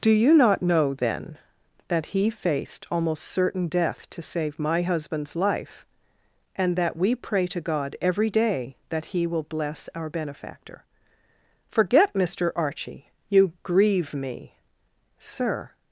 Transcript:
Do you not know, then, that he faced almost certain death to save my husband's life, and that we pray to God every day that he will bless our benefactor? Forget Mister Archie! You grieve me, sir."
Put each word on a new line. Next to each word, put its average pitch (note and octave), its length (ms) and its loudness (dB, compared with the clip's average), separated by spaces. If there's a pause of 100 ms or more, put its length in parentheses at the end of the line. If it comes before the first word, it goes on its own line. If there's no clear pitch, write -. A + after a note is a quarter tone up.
Do A3 100 4
you A3 220 6
not B3 300 6
know, D#3+ 320 2
then, A#2 420 -4 (500)
that E3 200 -2
he G3 240 0
faced - 580 -4
almost E3 340 -2
certain F#3 440 -2
death E3+ 460 -2
to - 100 -10
save D#3 360 -4
my D#3+ 240 0
husband's D#3+ 540 -4
life, E3+ 500 -2 (720)
and F3+ 220 0
that F3 180 -2
we G#3 200 2
pray F#3+ 320 -2
to F3 120 -6
God D3 420 -4
every F#3 280 2
day F3+ 480 0 (140)
that D#3+ 160 -4
he E3+ 200 0
will E3 160 -2
bless D#3 520 -6
our E3 140 -6
benefactor? - 760 -10 (880)
Forget A#3+ 420 4
Mister F3 420 0
Archie! C#3+ 540 -6 (180)
You G3 260 4 (100)
grieve F#3 500 2
me, C3+ 460 -8 (580)
sir." - 540 -4 (200)